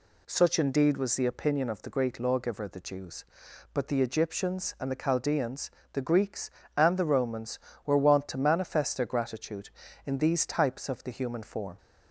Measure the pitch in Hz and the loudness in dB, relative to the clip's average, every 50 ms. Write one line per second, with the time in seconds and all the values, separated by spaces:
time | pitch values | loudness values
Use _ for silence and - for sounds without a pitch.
0 | _ _ _ _ _ - - - 175 165 - - 147 139 131 151 147 147 139 135 | _ _ _ _ _ -8 2 4 4 4 4 2 0 2 4 4 4 4 4 2
1 | 135 123 - - 127 123 123 - - 151 143 143 131 120 107 - - 113 - 135 | -2 -2 0 0 0 0 -2 0 -2 0 0 0 -2 -2 -4 -6 -8 -4 0 0
2 | 131 127 - - 120 127 127 127 - 123 107 - 107 95 - 92 - - 95 95 | 0 0 -2 -2 -2 0 0 0 0 -4 -4 -4 -6 -6 -8 -10 -10 -10 -10 -10
3 | 95 85 - - - _ _ - - - - - - _ _ 143 135 - 147 135 | -10 -12 -14 -16 -16 _ _ -20 -20 -20 -20 -20 -20 _ _ -4 -2 0 0 0
4 | 131 127 - 156 165 165 - - - 180 185 185 - - - _ 135 135 131 - | 0 2 2 0 0 0 0 -4 -2 -2 -2 -4 -6 -8 -8 _ -4 -4 -4 -2
5 | - 143 131 127 127 147 151 151 123 117 131 143 - - _ - _ _ - 139 | 0 0 0 2 2 0 0 0 0 -2 -4 -8 -10 -12 _ -20 _ _ -6 -6
6 | 131 - 165 190 202 196 - - - - _ - - - _ - 151 170 185 180 | 0 4 4 4 4 2 -4 -12 -12 -14 _ -20 -20 -6 _ 4 4 4 4 2
7 | 180 151 147 131 123 117 113 110 113 - - - - - - - _ - 143 143 | 2 2 4 2 2 0 -4 -6 -8 -8 -12 -14 -16 -20 -20 -10 _ 2 2 6
8 | 139 147 147 143 139 - - 135 135 147 160 175 180 - - 165 139 - - - | 6 6 6 6 4 -2 -4 0 2 2 2 2 -2 -2 -2 -2 -2 0 -2 -2
9 | 123 107 - 120 117 - - 104 - - 107 101 101 - _ - - - - - | -2 0 0 -2 -2 -2 -8 -10 -8 -8 -8 -10 -10 -12 _ -20 -20 -20 -20 -12
10 | - 143 139 131 151 160 170 160 - - - - 156 131 - - - - 127 - | -6 -6 -2 0 2 2 2 0 -2 -2 0 2 2 2 0 -4 -8 -8 -8 -6
11 | - 127 113 - 131 120 120 113 107 - - 113 101 95 87 - _ _ _ _ | -8 -12 -6 -4 -6 -4 -4 -8 -10 -6 -6 -6 -6 -6 -10 -14 _ _ _ _
12 | _ _ | _ _